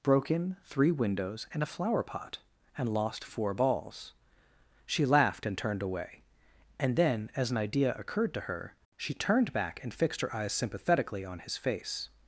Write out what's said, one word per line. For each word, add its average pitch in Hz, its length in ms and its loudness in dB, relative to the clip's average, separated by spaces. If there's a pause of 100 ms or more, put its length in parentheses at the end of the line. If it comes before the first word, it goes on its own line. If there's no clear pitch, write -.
'Broken 165 600 4
three 143 280 4
windows 101 600 0
and 151 80 -2
a 151 60 0
flower 190 360 0
pot - 360 -8 (380)
and 123 120 0
lost 110 340 0
four 104 300 -2
balls.' 110 600 -2 (720)
She - 200 2
laughed 131 400 4
and 101 120 0
turned 104 260 -2
away; 92 400 -6 (560)
and 127 160 2
then 120 400 2
as 127 160 0
an 123 60 2
idea 117 360 2
occurred 202 400 -2
to 107 80 -4
her, 90 340 -8 (220)
she - 160 -6
turned 220 400 2
back 90 300 -4
and 120 100 -6
fixed - 280 0
her - 160 -4
eyes 107 180 -2
sympathetically 113 720 -2
on 90 140 -8
his - 180 -10
face. - 520 -6 (180)